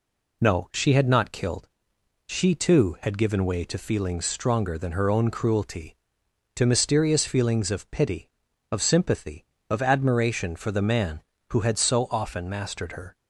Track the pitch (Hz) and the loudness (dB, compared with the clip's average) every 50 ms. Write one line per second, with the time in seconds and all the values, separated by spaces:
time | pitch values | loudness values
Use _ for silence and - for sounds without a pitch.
0 | _ _ _ _ _ _ _ _ 117 110 92 90 90 _ - - - 151 131 139 | _ _ _ _ _ _ _ _ 2 2 2 2 -2 _ -8 0 2 4 4 4
1 | 139 123 127 120 104 - - - - 90 82 92 - _ _ _ _ _ _ _ | 4 4 2 2 2 -2 -6 -8 -6 -6 -6 -8 -12 _ _ _ _ _ _ _
2 | _ _ _ _ _ - - - - 185 170 - - - 180 151 107 90 80 - | _ _ _ _ _ -12 -4 0 2 2 2 2 2 4 6 6 6 4 0 -4
3 | - 110 101 98 110 101 104 98 95 92 90 87 85 - - 98 - - 110 104 | -6 -6 0 0 0 0 2 0 0 0 -2 -4 -4 -6 -8 -10 -4 -4 -2 -2
4 | 98 90 90 87 92 - - - - 127 117 113 104 87 80 78 90 87 85 98 | -2 -2 -4 -4 -4 -6 -8 -4 -2 0 0 0 0 -2 -4 -4 -6 -4 -2 0
5 | 98 98 104 113 117 113 - - - 117 110 107 98 - - 85 78 76 _ _ | 0 2 2 2 2 0 0 0 0 0 0 0 -2 -4 -10 -12 -12 -14 _ _
6 | _ _ _ _ _ _ _ _ _ _ _ - 127 123 123 120 - - 147 151 | _ _ _ _ _ _ _ _ _ _ _ 0 2 4 4 2 2 2 2 2
7 | 156 156 156 147 - - - 131 120 117 113 113 104 - 104 80 - _ - - | 2 2 2 0 0 0 0 0 2 2 0 0 0 -2 -4 -6 -6 _ -2 -2
8 | 151 101 92 - - _ _ _ _ _ _ _ _ _ 113 104 - - - 170 | -2 -2 -2 -8 -10 _ _ _ _ _ _ _ _ _ -4 -2 2 2 2 2
9 | 180 - 113 - - - 73 - _ _ _ _ _ _ 110 110 131 127 139 139 | 2 2 -2 -2 -4 -14 -14 -14 _ _ _ _ _ _ -4 -2 2 2 2 2
10 | 135 131 123 117 117 120 117 - - 87 82 - - 110 98 101 101 104 117 120 | 2 2 2 2 2 0 -2 -2 -6 -6 -6 -6 -6 -4 -2 0 0 2 0 0
11 | 101 82 78 76 _ _ _ _ _ _ - 120 95 117 110 - - - 127 120 | 0 -2 -6 -10 _ _ _ _ _ _ -2 0 0 0 0 0 0 0 0 0
12 | 123 - - 113 107 - - 90 87 90 101 101 101 - - - 95 85 - 85 | 0 -2 -4 -4 -4 -6 -8 -8 -8 -6 -6 -8 -8 -10 -10 -10 -10 -10 -10 -14
13 | 87 92 _ _ _ | -14 -16 _ _ _